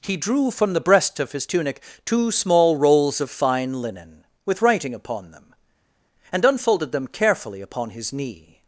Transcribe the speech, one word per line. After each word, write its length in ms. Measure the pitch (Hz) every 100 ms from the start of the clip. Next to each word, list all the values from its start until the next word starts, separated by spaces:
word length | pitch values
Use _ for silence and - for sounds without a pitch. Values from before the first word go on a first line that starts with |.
He 160 | - 185
drew 320 | 196 277 269
from 240 | - 208
the 80 | 170
breast 380 | 175 190 - -
of 120 | 135
his 140 | 143
tunic 400 | - 175 147 - - -
two 260 | - 233 233
small 460 | - 185 170 170 151
rolls 440 | 143 147 143 131
of 100 | 135
fine 520 | - 135 127 127 131
linen, 420 | 120 92 82 78 _ _
with 180 | - 185
writing 320 | 233 220 135
upon 380 | 117 - 110 87
them, 220 | 76 _ _ _ _ _ _ _ _ _
and 140 | 185
unfolded 480 | 240 269 - 196 147
them 140 | 139 131
carefully 560 | - 214 175 110 98
upon 280 | 98 123 113
his 220 | 107 110
knee. 420 | 135 139 87 78 _